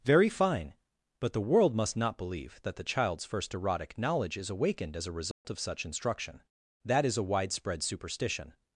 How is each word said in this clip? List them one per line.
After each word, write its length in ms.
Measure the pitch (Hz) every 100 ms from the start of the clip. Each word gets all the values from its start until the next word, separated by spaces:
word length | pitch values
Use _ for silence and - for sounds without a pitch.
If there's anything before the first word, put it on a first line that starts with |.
Very 260 | 127 156 214
fine! 440 | - 190 127 73 - _ _ _ _
But 140 | 120
the 140 | 113 104
world 280 | 202 180
must 200 | 110 107
not 220 | 113 113 -
believe 420 | 90 90 64 -
that 120 | -
the 80 | -
child's 400 | - - 110 82
first 300 | - 104 -
erotic 460 | 92 95 85 80 -
knowledge 360 | 123 165 90
is 140 | 95 95
awakened 460 | 95 165 - 80
as 100 | 80
a 60 | 87
result 400 | 82 80 - -
of 80 | -
such 260 | - 82
instruction. 560 | 80 78 123 110 - - _ _ _ _
That 220 | 107 127
is 120 | 139 113
a 60 |
widespread 600 | 98 98 98 - 104 85
superstition. 680 | - 95 85 - 120 - 71 - _